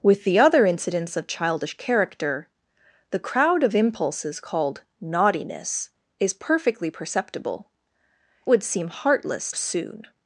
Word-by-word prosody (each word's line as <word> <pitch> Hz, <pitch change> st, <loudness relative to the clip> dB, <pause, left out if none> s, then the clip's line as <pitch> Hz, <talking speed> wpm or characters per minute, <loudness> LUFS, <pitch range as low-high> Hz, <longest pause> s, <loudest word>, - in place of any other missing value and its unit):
With 200 Hz, -1 st, +5 dB
the 195 Hz, 0 st, +4 dB
other 305 Hz, -3 st, +8 dB
incidents 175 Hz, -1 st, -1 dB
of 165 Hz, -, -4 dB
childish 160 Hz, -2 st, -3 dB
character, 165 Hz, -, -1 dB, 0.6 s
the -, -, -1 dB
crowd 315 Hz, +7 st, +3 dB
of 250 Hz, -6 st, +3 dB
impulses 210 Hz, -8 st, 0 dB
called 150 Hz, -5 st, -3 dB, 0.2 s
"naughtiness" 180 Hz, +3 st, -1 dB, 0.3 s
is 195 Hz, -1 st, +1 dB
perfectly 230 Hz, -, 0 dB
perceptible 190 Hz, -, -5 dB, 0.8 s
would 240 Hz, -5 st, +5 dB
seem 175 Hz, -4 st, -2 dB
heartless 280 Hz, +11 st, -1 dB
soon. -, -, -4 dB
195 Hz, 115 wpm, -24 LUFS, 165-235 Hz, 0.8 s, other